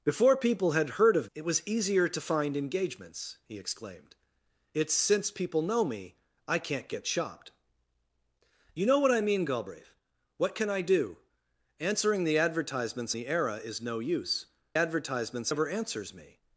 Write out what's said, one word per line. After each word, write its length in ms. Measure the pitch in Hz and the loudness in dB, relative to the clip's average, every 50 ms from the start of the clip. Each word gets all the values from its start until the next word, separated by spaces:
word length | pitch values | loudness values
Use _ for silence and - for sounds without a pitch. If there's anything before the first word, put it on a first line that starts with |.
| _ | _
"Before 320 | 151 143 - 220 262 269 | 0 2 6 6 6 6
people 360 | 262 - 240 233 180 190 170 | 6 4 2 2 4 2 2
had 200 | 143 160 156 135 | 4 2 0 0
heard 240 | 117 - 214 226 202 | 2 6 6 6 6
of 160 | 160 123 104 _ | 4 0 -2 _
it 80 | 151 156 | -6 -4
was 240 | 170 160 - - | -2 -2 -2 -2
easier 400 | 202 214 233 196 190 202 185 175 | -2 -2 -2 0 2 2 2 2
to 140 | 165 170 160 | 2 -2 -6
find 340 | - - 165 151 147 147 139 | -2 0 0 0 0 0 -2
engagements," 800 | 143 143 131 135 185 196 160 117 104 92 85 - - - - - _ _ | -2 -4 -2 -2 -2 -2 -4 -4 -10 -14 -16 -14 -12 -12 -12 -14 _ _
he 160 | _ 110 101 | _ -12 -10
exclaimed; 560 | 92 - - - 110 101 90 78 71 _ - _ _ _ _ _ _ _ _ _ _ _ _ | -8 -8 -8 -8 -10 -12 -12 -14 -20 _ -20 _ _ _ _ _ _ _ _ _ _ _ _
"it's 200 | 151 156 151 - | -2 0 0 0
since 360 | - - - 208 202 - - | 0 4 4 2 2 2 -4
people 320 | - - 180 - - 156 | -4 -4 -6 0 0 0
know 220 | 160 180 226 240 214 | 0 2 2 2 2
me 320 | 147 113 101 95 90 _ _ _ _ _ _ _ | 0 -2 -6 -10 -14 _ _ _ _ _ _ _
I 100 | - 160 | -4 -4
can't 300 | 170 - - 143 127 - | -4 -2 -4 -6 -6 -4
get 180 | - - 104 - | -6 -8 -6 -4
shopped." 460 | - - 170 156 110 85 - - - _ _ _ _ _ _ _ _ _ _ _ _ _ _ _ _ _ _ _ _ _ _ _ _ _ | -2 -2 -2 -4 -4 -8 -16 -20 -20 _ _ _ _ _ _ _ _ _ _ _ _ _ _ _ _ _ _ _ _ _ _ _ _ _
"You 120 | 160 190 | 0 2
know 140 | 233 269 285 | 4 4 6
what 120 | 285 262 | 6 4
I 80 | 247 226 | 4 4
mean, 240 | 208 208 202 196 175 | 2 2 2 2 2
Galbraith. 500 | 139 131 117 101 92 85 80 - - _ _ _ _ _ _ _ _ _ | 0 0 -2 -4 -6 -10 -14 -18 -20 _ _ _ _ _ _ _ _ _
What 180 | _ 165 196 - | _ -2 -2 0
can 140 | - 220 208 | -2 -2 -2
I 120 | 202 196 | -2 -2
do? 360 | 180 160 190 175 127 95 82 - _ _ _ _ _ _ _ _ _ _ _ _ | 2 4 4 4 4 -2 -6 -14 _ _ _ _ _ _ _ _ _ _ _ _
Answering 420 | 147 185 208 - - 214 208 190 175 | -4 -2 -2 0 2 2 2 2 2
the 140 | 156 151 | 2 4
advertisements 760 | 151 160 170 160 165 151 - 139 127 120 110 - 123 117 113 - | 4 2 2 2 -2 -4 -2 -4 -4 -4 -4 -4 -6 -6 -4 -6
The 140 | 113 120 | -6 -4
Era 340 | 131 156 175 151 120 104 110 | -2 -2 0 0 -2 -4 -6
is 200 | 110 113 107 104 | -8 -10 -10 -6
no 180 | 117 120 117 113 | -6 -4 -4 -4
use, 480 | 117 151 175 139 - - - - - _ _ _ _ _ _ | -2 -2 -2 -2 -2 -4 -6 -6 -6 _ _ _ _ _ _
advertisements 760 | 156 170 165 160 165 - - 135 123 117 - - 120 117 - | 0 0 0 -2 -4 -4 -4 -4 -4 -4 -4 -6 -6 -4 -2
ever 200 | 160 143 156 143 | -2 -2 -2 -2
answers 440 | 175 220 226 - - 113 98 92 | -2 -6 -6 -6 -6 -8 -8 -10
me. 280 | 92 87 73 71 _ _ _ _ _ | -14 -18 -20 -20 _ _ _ _ _